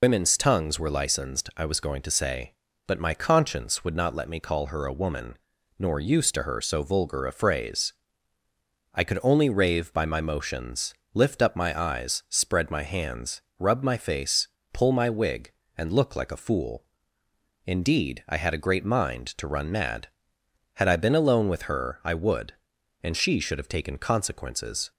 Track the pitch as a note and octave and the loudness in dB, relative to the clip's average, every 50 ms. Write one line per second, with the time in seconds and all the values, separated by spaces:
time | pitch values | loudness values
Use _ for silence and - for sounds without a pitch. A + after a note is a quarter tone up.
0 | B2 B2+ A#2+ G2+ F2 - - - - C#3+ B2 F2+ D#2 D#2 D#2 - D#2+ D2+ C#2+ C#2 | 6 6 4 4 2 2 0 4 4 4 4 4 2 -2 -4 -2 -2 -2 0 0
1 | C#2+ C#2 - - C#2 C2 C2 C2 - - _ - D#2+ D2+ D2+ - - D2+ C#2+ C#2 | 0 0 -2 -2 -2 -4 -6 -6 -6 -6 _ -6 -4 -2 -2 -2 -2 -4 -4 -4
2 | - - - - D#2+ C2+ C2 B1+ B1 - _ _ _ _ _ _ _ - F#2+ E2+ | -4 -2 -2 0 0 -2 -4 -4 -8 -12 _ _ _ _ _ _ _ -6 -4 -2
3 | E2 E2 D#2 - - - D#3+ D#3+ D3+ - - C#2+ A#1 - - - - F2+ D#2+ E2+ | 0 -2 -2 -2 2 4 6 6 4 2 -2 -6 -4 -4 -6 -4 -4 -4 -2 0
4 | F2 E2 B1 D#2+ C2 - E2 D#2+ - - D#2+ D2 D2 C2+ D#2+ D2+ C#2 C2+ C2+ C#2+ | -2 -2 -2 -4 -6 -6 -8 -8 -4 -2 -2 -2 -2 -2 -4 -4 -4 -4 -2 -2
5 | F#2 F#2 D2 B1 A#1 A#1 A1+ _ _ _ _ _ _ _ _ - F#2+ F2+ D2+ C#2+ | -2 -2 -2 -4 -8 -10 -16 _ _ _ _ _ _ _ _ -4 -2 0 0 0
6 | D2+ G2+ D3 E3 C3+ - - - - D2+ B1 A1+ - - - D#2 C#2+ - G2 G2 | 2 2 2 4 2 2 0 0 -4 -2 -4 -4 -4 -2 -2 -2 -2 0 0 0
7 | F2+ C#2 - C2+ C2 C2 - - - G2+ D#2+ B1+ A1+ - - - - - _ _ | 0 0 -4 -4 -4 -6 -4 2 2 2 2 2 -2 -4 -4 -4 -4 -4 _ _
8 | _ _ _ _ _ _ _ _ _ _ _ _ _ _ _ _ _ _ _ - | _ _ _ _ _ _ _ _ _ _ _ _ _ _ _ _ _ _ _ -2
9 | F2+ - G2 - - B2+ C#3+ D3+ D3+ C3+ G#2 G2 F#2+ F2+ E2+ E2+ E2 - _ D#2+ | 0 0 0 2 4 4 6 6 4 4 4 4 4 4 4 2 0 0 _ 0
10 | D#2 D#2 D#2+ D#2+ D#2+ D#2 D2+ D2 - - - B1+ A#1+ A#1+ B1 - - - - _ | 0 2 0 0 0 -2 -2 -2 -4 -4 -6 -6 -6 -8 -6 -6 -6 -8 -8 _
11 | _ _ _ G2+ B2+ C#3+ - - A#2+ - - F2+ F2 F2 C#2+ D#2 E2+ E2 C2 A#1+ | _ _ _ 4 4 4 4 2 2 2 2 0 0 0 0 0 -2 -2 -2 -4
12 | B1 B1 - - _ _ - - - _ - F2 D#2 C#2+ D2+ D2+ C#2+ C#2+ F#2+ F#2 | -4 -4 -6 -6 _ _ -2 -2 0 _ 2 2 2 2 -2 -4 -4 -4 -4 -4
13 | D#2+ C#2+ A#1+ A1+ A#1+ - - - _ _ _ _ F#2 G2 A2+ C3 C3+ C3 B2 A2 | -4 -4 -6 -8 -8 -10 -10 -12 _ _ _ _ 2 2 2 2 2 -2 -2 -2
14 | - - D#2 C#2 C#2+ - - - - _ _ _ _ _ - - B2 C3 C3 B2 | -2 -2 -2 -2 -2 0 0 0 0 _ _ _ _ _ 0 2 2 4 4 4
15 | A#2+ A#2+ A2+ G#2+ A2+ D#2+ B1+ A#1 A#1+ - _ _ _ _ _ - E2 D#2+ F#2 C3+ | 2 0 2 0 0 0 0 -4 -10 -16 _ _ _ _ _ -6 -4 0 2 2
16 | C3+ - - - C2 - - - - - A#2 F2+ C2 A#1 A#1 A#1 _ _ _ _ | 2 2 -2 -6 -4 -4 -6 -10 -2 -2 0 0 0 -4 -8 -10 _ _ _ _
17 | _ _ _ _ _ _ _ _ _ _ _ _ _ - F2+ F2+ F2 C3+ D#3+ C#3+ | _ _ _ _ _ _ _ _ _ _ _ _ _ -2 -2 2 2 4 2 2
18 | E2 C2+ A#1+ - - - D2+ D#2 D#2+ E2+ D#2 D#2 - F#2 F#2+ F#2 - G2+ A#2+ B2+ | 2 -2 -6 -10 -6 -6 -4 -2 0 -2 -2 0 0 0 0 0 2 0 0 2
19 | F#2 C2 A#1+ A#1+ B1 - - - - D2 D2 C#2+ D2 D#2+ F#2+ G#2+ E2+ A#1+ A1+ A1+ | 0 0 -4 -6 -10 -12 -10 -8 -6 -4 -2 -2 -2 -2 -2 -2 -2 -2 -4 -6
20 | - - _ _ _ _ _ _ _ _ _ _ _ _ _ - F#2+ F#2+ F2 E2 | -10 -16 _ _ _ _ _ _ _ _ _ _ _ _ _ 2 4 4 4 4
21 | F2 A#2 C#3 D#3+ D#3 C#3 B2 A2+ G#2+ G2 F2 - - - D2+ C2 B1+ B1 C2 - | 4 4 4 4 4 6 4 4 4 2 0 -2 -2 -4 -4 -2 -2 -6 -8 -6
22 | _ E2 E2+ E2 E2+ A2 F2 A#1 G#1+ - - _ _ _ _ _ _ _ _ _ | _ -4 -2 0 2 0 0 0 -2 -10 -16 _ _ _ _ _ _ _ _ _
23 | - E2 D#2+ - - F#3+ E3+ G2+ - - D#2+ C#2 C#2 _ - E2 - - C#2 - | -6 -4 -2 0 0 2 0 0 0 -2 -4 -6 -4 _ -4 -4 -4 -4 -8 -6
24 | - - A#2+ G#2+ - - - - - B1 A#1 - - A2 G2+ - - - _ | -2 0 0 0 0 -4 -6 -8 -10 -8 -8 -8 -8 -6 -6 -6 -8 -6 _